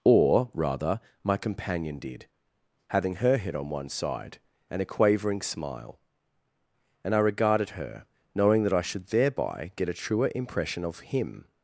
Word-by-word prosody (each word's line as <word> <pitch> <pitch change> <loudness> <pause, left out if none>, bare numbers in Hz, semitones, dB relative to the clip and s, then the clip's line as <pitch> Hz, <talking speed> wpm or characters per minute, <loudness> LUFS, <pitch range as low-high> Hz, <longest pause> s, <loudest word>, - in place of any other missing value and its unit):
Or, 125 0 +7
rather, 70 -5 -1 0.2
my 100 0 +2
companion 85 -8 -4
did, 65 -2 -11 0.6
having 95 0 +1
her 125 +7 +4
head 100 -4 -5
on 70 +1 -5
one 70 -2 -6
side, - - -5 0.3
and 90 - -3
a - - -1
quavering 105 -1 +3
smile; 70 -6 -6 1.0
and - - -1
I 105 - +5
regarded 105 0 +3
her, 75 -10 -10 0.3
knowing 105 +2 +5
that 100 - +2
I 90 - +4
should 90 +1 -5
thereby 120 - 0
get 90 -1 -2
a - - -6
truer 110 +4 +1
impression 125 -8 -3
of 85 -1 -6
him. - - -5
100 Hz, 155 wpm, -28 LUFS, 85-110 Hz, 1.0 s, Or